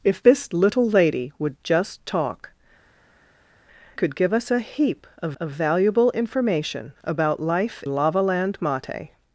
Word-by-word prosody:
"If 195 -1 +1
this 250 -4 +5
little 205 +7 +3
Lady 165 - +3
would 150 -2 -5
just 170 +5 -1
talk, - - -4 1.4
could - - -2
give 185 +3 +1
us 240 +2 0
a 245 - +3
heap 275 +5 -2 0.2
of 165 -2 -4
of 165 -2 -5
valuable 185 - +3
information 215 - -2
about 155 -2 -1
life 175 +8 -2
Lavaland, 185 +7 0
Mate." 140 -5 -4
185 Hz, 130 wpm, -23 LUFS, 155-225 Hz, 1.4 s, this